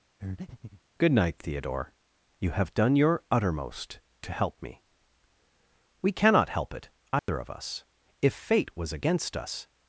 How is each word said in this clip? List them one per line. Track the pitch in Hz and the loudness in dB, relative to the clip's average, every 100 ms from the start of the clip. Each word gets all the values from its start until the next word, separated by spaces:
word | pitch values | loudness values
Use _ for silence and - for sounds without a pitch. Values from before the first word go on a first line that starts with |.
| _ _ 95 95 185 - - - _ _ | _ _ -10 -8 -12 -14 -18 -20 _ _
Good | 170 | 4
night, | 127 87 - | 6 4 0
Theodore. | - 71 67 65 65 _ _ _ _ _ | -6 -6 -4 -6 -8 _ _ _ _ _
You | 90 | -4
have | 80 92 | 0 0
done | - 113 | 2 4
your | 143 151 170 _ | 6 4 2 _
uttermost | 117 98 78 64 - - - _ _ | 0 2 -2 -6 -10 -14 -18 _ _
to | - | -12
help | - 92 _ | -4 -4 _
me. | 60 - _ _ _ _ _ _ _ _ _ _ _ _ | -14 -14 _ _ _ _ _ _ _ _ _ _ _ _
We | 196 | -4
cannot | - 214 190 92 | 2 4 4 2
help | - 69 | -4 -6
it, | 60 - _ _ | -10 -16 _ _
either | - - 71 | -4 -2 -6
of | 58 | -6
us, | - - - _ _ _ _ | -12 -12 -14 _ _ _ _
if | 139 | 0
Fate | - - 220 - - | 0 0 0 0 -6
was | 82 | -6
against | 78 151 180 - - | -2 0 0 -2 -8
us." | 58 - - _ | -8 -12 -14 _